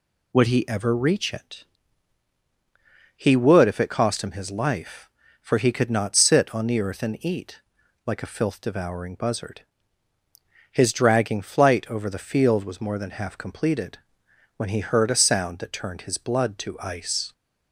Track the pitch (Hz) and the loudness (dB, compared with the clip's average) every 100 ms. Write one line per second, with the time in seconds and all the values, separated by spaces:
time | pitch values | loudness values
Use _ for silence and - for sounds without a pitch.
0 | _ _ _ 127 120 123 - 107 120 120 | _ _ _ 2 4 2 0 -4 -2 0
1 | 135 202 - - _ - _ _ _ _ | 0 -2 -4 -10 _ -20 _ _ _ _
2 | _ _ _ _ _ _ _ _ _ _ | _ _ _ _ _ _ _ _ _ _
3 | _ _ 147 131 123 170 110 - - - | _ _ 4 6 8 8 6 2 -4 0
4 | 110 - 98 98 95 101 143 101 - - | 0 0 -8 -8 -10 -4 -4 -4 -10 -20
5 | - _ _ _ - 117 127 - 127 110 | -20 _ _ _ -2 2 2 0 -2 0
6 | 101 - - 151 - 113 113 120 98 92 | 0 2 6 4 2 -4 -2 -2 -4 -4
7 | 113 107 165 175 - - _ _ _ _ | -6 -6 -6 -8 -10 -20 _ _ _ _
8 | - 107 - - 107 - 113 98 87 90 | -8 -6 -8 -4 -4 -4 -8 -6 -6 -8
9 | 90 92 117 117 - - _ _ _ _ | -10 -6 -6 -6 -10 -20 _ _ _ _
10 | _ _ _ _ _ _ _ - 120 - | _ _ _ _ _ _ _ 2 2 4
11 | 120 113 110 107 - - 143 117 - 113 | 4 4 2 -4 -4 4 4 4 -2 -8
12 | 104 95 - 139 131 107 95 90 104 104 | -6 -10 -4 2 4 2 -2 -8 -6 -6
13 | 98 - 98 - 95 - 160 143 92 - | -6 -8 -10 -8 -14 -4 -2 -2 -6 -14
14 | _ _ _ _ _ _ 104 107 92 117 | _ _ _ _ _ _ -4 -4 0 2
15 | 110 123 - 104 87 90 - - 101 90 | 2 2 2 2 -2 -8 -12 -10 -10 -12
16 | - - - 123 120 101 - - 98 87 | -10 -10 -4 -2 -2 -6 -12 -10 -10 -10
17 | - - - _ _ _ _ | -8 -8 -8 _ _ _ _